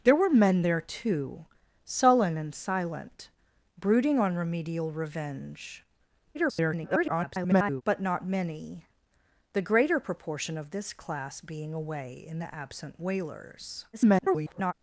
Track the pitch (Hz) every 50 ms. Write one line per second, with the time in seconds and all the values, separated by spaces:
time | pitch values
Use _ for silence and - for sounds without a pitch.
0 | _ 240 277 311 381 381 311 226 208 190 185 180 170 175 170 160 - - - -
1 | - 233 185 147 135 127 123 - 160 _ _ _ _ _ _ _ _ - - -
2 | - 254 254 254 208 170 160 160 151 151 151 - - - 190 185 175 170 160 143
3 | - - - - - - _ _ _ _ _ _ _ _ _ - - 196 220 247
4 | 240 294 294 262 208 185 175 175 170 165 170 170 160 160 165 165 160 160 151 160
5 | 160 151 151 165 151 147 139 139 143 143 147 - - - - - _ _ _ _
6 | _ _ _ _ _ _ _ 294 339 285 - - 165 165 - 165 160 - 185 311
7 | 349 - - 165 180 180 - 190 180 180 185 190 196 202 139 127 - - - -
8 | 196 185 180 - - 185 190 190 180 170 156 156 156 156 175 170 - _ _ _
9 | _ _ _ _ _ _ _ _ _ _ - 202 180 - 214 226 269 302 349 -
10 | - - 170 - - 170 151 143 - - 160 156 147 147 151 202 202 - - -
11 | - - 156 143 131 139 - - - - 160 156 156 151 160 160 156 156 156 147
12 | 135 123 127 147 - 160 160 165 165 - - 156 139 - - - - 143 - -
13 | 165 185 190 190 175 151 - - - - - - - - - - - _ - 220
14 | - 214 196 185 - 392 370 156 151 151 - - 190 180 175 _